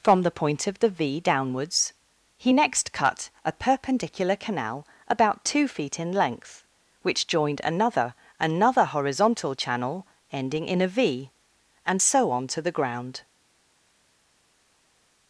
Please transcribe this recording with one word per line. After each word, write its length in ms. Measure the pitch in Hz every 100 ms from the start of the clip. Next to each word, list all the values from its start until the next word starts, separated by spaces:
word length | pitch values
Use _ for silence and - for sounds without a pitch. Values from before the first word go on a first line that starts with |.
From 200 | - 185
the 140 | 175 -
point 280 | 151 147
of 140 | - 190
the 100 | 226
V 300 | 170 147 147
downwards 720 | 185 139 131 127 151 - - _ _ _ _
he 180 | _ 247
next 420 | 254 294 - -
cut 360 | - 143 - - _
a 80 | 160
perpendicular 840 | - 247 262 - 262 160 - 185
canal 520 | 196 - 175 110 131 - _ -
about 360 | - 214 -
two 240 | - 294 285
feet 320 | - 143 -
in 140 | 170
length, 520 | 196 151 117 - - _ _ _ _
which 240 | 185 -
joined 360 | - 165 147 143
another 500 | - 165 233 151 120 - - _
another 460 | 160 165 226 254
horizontal 680 | 165 147 139 135 214 233 151
channel 500 | 135 - 123 123 180 - _ _
ending 380 | 143 131 151 160
in 160 | 180
a 40 | 185
V, 440 | 202 220 127 135 _ _ _ _ _
and 200 | - 185
so 300 | - 269 208
on 180 | 123 131
to 120 | -
the 140 | 160
ground. 460 | 165 131 120 127 - _ _ _ _ _ _ _ _ _ _ _ _ _ _ _ _ _ _ _ _